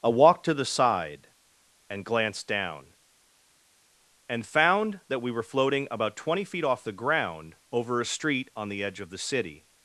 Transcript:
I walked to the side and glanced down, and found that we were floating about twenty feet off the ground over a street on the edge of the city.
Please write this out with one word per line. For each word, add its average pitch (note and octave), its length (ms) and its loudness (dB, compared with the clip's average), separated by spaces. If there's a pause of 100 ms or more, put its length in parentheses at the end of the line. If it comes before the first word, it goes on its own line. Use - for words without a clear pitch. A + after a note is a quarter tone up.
I A#2+ 60 4
walked C#3+ 360 8
to D#3+ 100 2
the C#3 100 0
side F2+ 600 0 (600)
and G2+ 140 -8
glanced A2 440 -2
down, E2+ 480 -6 (1300)
and A#2 180 -6
found G3 600 2
that C3 120 0
we B2 100 -4
were A2+ 120 -4
floating C3+ 480 0
about G#2+ 240 -2
twenty F3 300 -2
feet F3 180 -6
off B2+ 220 -2
the A2 80 -6
ground F#2+ 640 -4 (160)
over A#2+ 260 0
a A#2 60 0
street C3+ 500 -2
on G#2+ 140 -6
the G2+ 140 -4
edge G2+ 180 -6
of F2+ 80 -10
the F#2 80 -12
city. F2+ 480 -4 (200)